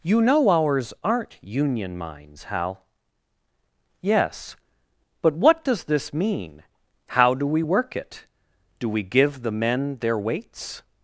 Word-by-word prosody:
"You 210 +7 +3
know 265 +1 +5
ours 145 -8 +2
aren't 230 +1 -1
union 110 -6 -3
mines, 75 -3 -12
Hal" 95 +2 -5 1.2
"Yes, - - 0 0.7
but 160 -2 +3
what 320 - +5
does 250 - -1
this 150 -2 -2
mean? 100 - -4 0.4
How 125 0 +5
do 140 +2 -2
we 155 +3 +1
work 190 +11 0
it? - - -9 0.5
Do 120 - -3
we 110 -1 -2
give 135 +6 +2
the 115 -2 -3
men 125 +5 -1
their 115 -1 -1
weights?" 115 - -6
135 Hz, 135 wpm, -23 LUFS, 105-170 Hz, 1.2 s, know